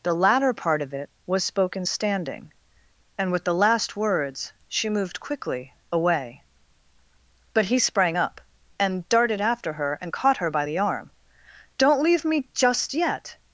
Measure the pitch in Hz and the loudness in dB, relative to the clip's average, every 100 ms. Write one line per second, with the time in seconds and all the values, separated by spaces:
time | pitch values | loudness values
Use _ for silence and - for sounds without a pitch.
0 | 180 165 190 254 269 233 170 151 139 139 | 0 2 4 4 2 0 0 0 -2 -6
1 | 147 _ - 190 - - 185 190 180 - | -10 _ -4 -2 0 0 0 -2 -6 -4
2 | 208 196 147 - - _ _ _ _ _ | -2 -2 -4 -10 -16 _ _ _ _ _
3 | _ - 185 180 180 175 208 226 - 202 | _ -4 -2 0 0 2 4 2 -2 -4
4 | 214 175 139 135 - _ _ - 220 214 | -2 0 -2 -8 -14 _ _ -6 -2 -2
5 | 185 - - 285 165 127 131 _ _ 170 | -4 -8 -8 -6 -4 -6 -8 _ _ 0
6 | 175 160 123 135 _ _ _ _ _ _ | 2 0 -2 -14 _ _ _ _ _ _
7 | _ _ _ _ _ 220 190 247 - - | _ _ _ _ _ 0 2 0 0 0
8 | 180 170 160 - - _ _ - 196 185 | 0 0 -2 -4 -20 _ _ -2 -2 -2
9 | - 233 233 202 214 240 160 151 143 147 | 2 2 2 0 0 -2 -4 -4 -4 -4
10 | 180 - 269 269 170 151 147 160 202 123 | -8 0 2 2 0 0 -2 -2 -2 -2
11 | - _ _ _ - - - - 269 277 | -10 _ _ _ -20 -20 -20 2 4 4
12 | 311 339 311 311 - - 247 247 - 285 | 4 2 2 -2 -2 2 2 2 -4 -2
13 | 330 143 - - _ | -2 -2 -8 -20 _